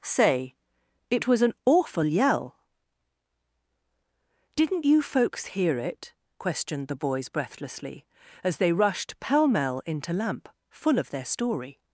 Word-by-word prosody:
"Say, 130 Hz, 0 st, +2 dB, 0.5 s
it 245 Hz, 0 st, 0 dB
was 245 Hz, -2 st, +4 dB
an 240 Hz, -1 st, +4 dB
awful 270 Hz, -, +4 dB
yell. 180 Hz, -, +2 dB, 2.0 s
Didn't 320 Hz, +2 st, +1 dB
you 300 Hz, +1 st, +6 dB
folks 260 Hz, -4 st, 0 dB
hear 175 Hz, -8 st, 0 dB
it?" 120 Hz, -, -7 dB, 0.2 s
questioned 140 Hz, -2 st, -4 dB
the 145 Hz, -, -5 dB
boys 130 Hz, -1 st, -3 dB
breathlessly, -, -, -8 dB, 0.4 s
as 185 Hz, -3 st, -1 dB
they 175 Hz, -3 st, +3 dB
rushed 205 Hz, +1 st, 0 dB
pell 300 Hz, +2 st, +3 dB
mell 135 Hz, -, +1 dB
into 160 Hz, 0 st, -5 dB
lamp, 210 Hz, +6 st, -3 dB, 0.2 s
full 310 Hz, -5 st, +1 dB
of -, -, -2 dB
their 135 Hz, -2 st, -6 dB
story. 140 Hz, -, -3 dB
185 Hz, 130 wpm, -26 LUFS, -, 2.0 s, you